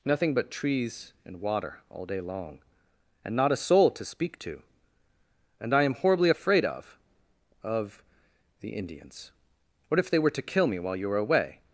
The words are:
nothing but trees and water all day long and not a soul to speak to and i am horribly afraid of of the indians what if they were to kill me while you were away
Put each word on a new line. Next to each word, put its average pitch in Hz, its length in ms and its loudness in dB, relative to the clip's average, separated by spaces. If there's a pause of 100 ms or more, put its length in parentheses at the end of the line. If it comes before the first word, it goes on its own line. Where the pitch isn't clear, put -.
nothing 143 300 0
but 123 180 0
trees 131 600 -4 (120)
and 90 160 -14
water 101 380 -4 (100)
all 87 180 -12
day 95 140 -4
long 90 380 -8 (640)
and 110 120 -6
not 135 160 2
a 135 60 0
soul 180 340 6
to - 140 -12
speak - 340 -8
to 78 240 -10 (960)
and 117 160 -2
i 143 80 6
am 139 100 2
horribly 180 360 4
afraid 180 360 2
of 67 320 -6 (640)
of 110 400 -4 (600)
the 107 80 -8
indians 76 640 -12 (560)
what 165 120 2
if 175 100 -4
they 165 80 2
were 156 120 4
to 131 120 -4
kill 185 260 2
me 92 120 -2
while 92 160 -4
you 98 140 -2
were 101 80 2
away 104 420 0 (140)